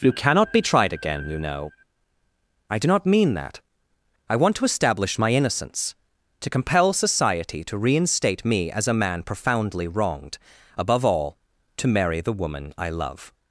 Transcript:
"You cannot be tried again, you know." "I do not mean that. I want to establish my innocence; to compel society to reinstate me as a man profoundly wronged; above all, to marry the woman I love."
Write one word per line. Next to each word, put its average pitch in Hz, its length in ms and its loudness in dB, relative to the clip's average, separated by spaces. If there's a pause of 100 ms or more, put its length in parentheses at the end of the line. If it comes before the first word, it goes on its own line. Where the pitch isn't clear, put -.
"You 131 100 6
cannot 160 400 2
be 226 100 4
tried 107 320 2
again, 76 360 -6
you 78 80 -6
know." 73 320 -6 (1000)
"I 107 100 -2
do 143 80 0
not 190 180 2
mean 190 300 4
that. 69 260 -8 (680)
I 110 60 2
want 180 200 4
to 262 100 -2
establish 107 540 0
my 110 120 2
innocence; - 640 -2 (460)
to - 100 -8
compel 180 440 2
society 90 720 -2
to 104 120 -8
reinstate 127 680 2
me 98 280 0
as 107 160 -4
a 120 60 0
man 95 300 0
profoundly 104 640 -2
wronged; 82 520 -4 (380)
above 117 280 2
all, 78 320 0 (400)
to - 100 0
marry 90 340 2
the 113 120 -4
woman 73 440 -6
I 87 120 -4
love." 78 420 -6 (180)